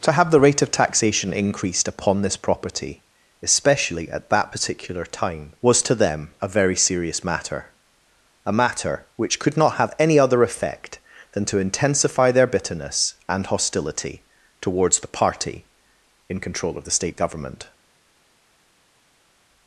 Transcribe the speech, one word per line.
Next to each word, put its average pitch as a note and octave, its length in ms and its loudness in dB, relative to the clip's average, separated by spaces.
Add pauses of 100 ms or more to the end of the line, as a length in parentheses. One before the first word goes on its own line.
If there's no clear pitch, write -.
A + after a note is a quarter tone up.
To D#3+ 120 2
have E3+ 180 4
the D#3 80 8
rate C#3+ 240 6
of C3+ 80 -2
taxation G#2+ 600 0
increased G2+ 560 -2
upon G2 360 0
this F#2+ 120 -2
property, - 680 -6 (400)
especially - 640 0
at - 220 -6
that G#2 200 0
particular - 540 -6
time, D#2+ 580 -8
was A#2+ 220 4
to C3+ 120 2
them D#2 460 0
a G2+ 60 -4
very F#2 300 2
serious F2 480 -2
matter, D2+ 460 -6 (760)
a G2+ 80 -2
matter G#2+ 540 -2 (100)
which - 220 -4
could D3 180 0
not D#3 180 4
have A#2 240 0
any D#3 180 4
other C3 240 4
effect - 600 -4 (320)
than G2+ 140 -2
to G2+ 120 0
intensify C3 720 2
their B2+ 160 6
bitterness E2+ 680 -4 (120)
and F#2 200 -2
hostility - 760 -4 (380)
towards F2+ 400 0
the - 120 -14
party - 540 -2 (640)
in F#2+ 100 -4
control F2+ 380 -6
of C#2+ 80 -12
the - 100 -4
State E2+ 220 -4
Government. D2+ 520 -6 (2000)